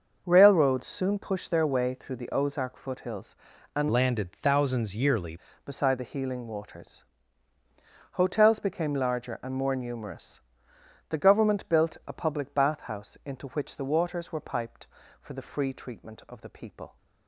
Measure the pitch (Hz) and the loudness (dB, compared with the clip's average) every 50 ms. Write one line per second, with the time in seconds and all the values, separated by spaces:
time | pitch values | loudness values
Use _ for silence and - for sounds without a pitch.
0 | _ _ _ _ _ 170 175 185 196 208 196 170 147 135 131 127 - - - - | _ _ _ _ _ 6 8 10 10 10 10 8 4 4 4 0 -2 -6 -4 -2
1 | 180 190 208 196 - - 196 180 - - 175 160 160 147 135 127 123 127 127 _ | -2 -2 -2 -4 -2 -4 -4 -4 -2 -2 0 0 2 2 0 0 0 -2 -4 _
2 | - - 131 120 123 - - 135 143 143 139 151 131 123 - - - 135 131 - | -8 -8 -8 -8 -6 -4 -2 -2 -2 -2 -2 -4 -6 -6 -8 -10 -8 -8 -8 -8
3 | - 123 113 95 107 - - _ - - - - - _ _ 147 147 147 110 123 | -6 -6 -6 -6 -8 -12 -18 _ -20 -20 -20 -20 -20 _ _ -2 0 2 2 2
4 | 131 131 123 107 98 90 - _ - 143 139 143 147 131 127 123 113 98 95 110 | 2 2 0 -2 -4 -4 -8 _ 0 2 2 2 2 2 0 -2 -2 -2 -2 0
5 | 131 143 131 101 87 82 80 - - - - _ _ - 135 - 147 135 131 120 | 2 2 2 0 -2 -6 -10 -12 -16 -20 -20 _ _ -6 -4 0 2 0 0 0
6 | 123 - - 139 135 131 127 127 120 117 110 101 104 - - 87 - - - - | -4 -8 -6 -6 -4 -4 -4 -6 -6 -6 -8 -8 -8 -10 -16 -18 -18 -18 -20 -20
7 | _ _ _ _ _ _ _ _ _ _ _ _ _ _ _ _ _ _ - - | _ _ _ _ _ _ _ _ _ _ _ _ _ _ _ _ _ _ -20 -20
8 | - _ - - 180 185 - - 214 220 226 - - 190 - - 160 147 143 139 | -20 _ 0 0 0 2 4 6 6 6 6 4 -2 -4 -2 -2 -2 0 0 0
9 | 131 127 123 123 - - 117 - - 131 131 131 135 135 135 131 123 120 120 117 | 0 0 -2 -2 -4 -6 -10 -8 -6 -6 -4 -2 0 0 -2 -2 -4 -6 -6 -6
10 | 107 98 82 - - - - - _ _ _ _ _ _ _ _ - - - _ | -8 -8 -10 -10 -12 -16 -16 -18 _ _ _ _ _ _ _ _ -20 -20 -20 _
11 | _ _ - 147 - 190 202 214 214 214 208 196 - _ 170 156 160 160 - - | _ _ -6 4 6 6 6 8 4 2 2 0 0 _ 4 4 4 2 -2 -12
12 | _ - 135 - - 160 147 147 139 - _ 139 139 147 156 - - - 110 101 | _ -12 -10 -2 -2 -2 -2 -2 -6 -2 _ 2 2 2 2 -2 -6 -8 -8 -8
13 | 107 - - - _ 143 135 - - 131 - 156 135 - - - 139 135 147 160 | -8 -14 -20 -12 _ -10 -10 -8 -10 -6 -4 -4 -4 -4 -6 -6 -4 0 0 0
14 | 175 170 - 175 170 - - 151 _ - - 123 117 113 _ _ - _ _ - | 0 0 -4 -8 -8 -6 -8 -8 _ -4 -4 -4 -4 -4 _ _ -20 _ _ -20
15 | - - - _ _ - 135 131 - - - 147 139 135 127 - - 131 117 - | -20 -20 -20 _ _ -10 -10 -10 -10 -6 -4 -2 -2 -2 -4 -6 -10 -10 -12 -10
16 | - 107 107 - - - 120 110 - 107 - - - 104 _ - 80 - _ _ | -12 -14 -14 -14 -16 -16 -16 -14 -14 -16 -14 -12 -14 -14 _ -12 -14 -14 _ _
17 | _ _ _ _ _ | _ _ _ _ _